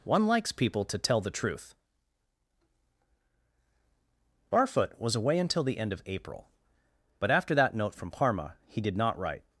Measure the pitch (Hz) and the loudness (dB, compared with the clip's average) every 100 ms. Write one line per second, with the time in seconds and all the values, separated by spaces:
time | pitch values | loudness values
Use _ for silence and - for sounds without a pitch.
0 | - 170 214 233 - - 117 107 98 101 | 2 2 4 2 -2 0 0 0 -2 -4
1 | - 117 98 - 107 73 - - _ _ | 0 0 0 -2 -4 -4 -12 -20 _ _
2 | _ _ _ _ _ _ _ _ _ _ | _ _ _ _ _ _ _ _ _ _
3 | _ _ _ _ _ _ _ _ _ _ | _ _ _ _ _ _ _ _ _ _
4 | _ _ _ _ _ 101 262 - 95 - | _ _ _ _ _ 0 2 0 -2 -2
5 | 113 110 117 170 180 170 135 117 107 95 | -2 0 2 2 0 0 -2 -2 -4 -4
6 | - 95 - - - _ _ _ _ _ | -6 -8 -8 -14 -16 _ _ _ _ _
7 | _ _ 101 160 180 143 131 110 104 - | _ _ 2 2 4 4 4 2 -2 -4
8 | 90 - 135 98 76 - _ - 104 95 | -12 0 0 0 -6 -14 _ -4 -2 0
9 | 113 87 87 69 _ _ | 0 -2 -6 -6 _ _